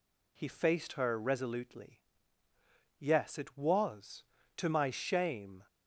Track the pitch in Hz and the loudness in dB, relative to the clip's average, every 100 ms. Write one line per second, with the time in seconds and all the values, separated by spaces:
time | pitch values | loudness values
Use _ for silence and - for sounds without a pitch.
0 | _ _ _ - 143 - 165 165 - - | _ _ _ -8 -8 2 2 2 -2 -2
1 | 123 113 113 131 127 120 123 113 - - | 0 0 0 0 0 -4 -6 -14 -16 -20
2 | _ _ _ _ _ _ _ _ _ _ | _ _ _ _ _ _ _ _ _ _
3 | 143 156 - - 127 - 147 190 202 104 | 4 4 4 -8 -10 -2 2 2 2 -4
4 | - - _ _ _ - 170 156 139 - | -14 -18 _ _ _ -4 0 2 2 0
5 | - 180 180 117 98 95 95 _ | 0 2 2 -2 -8 -14 -18 _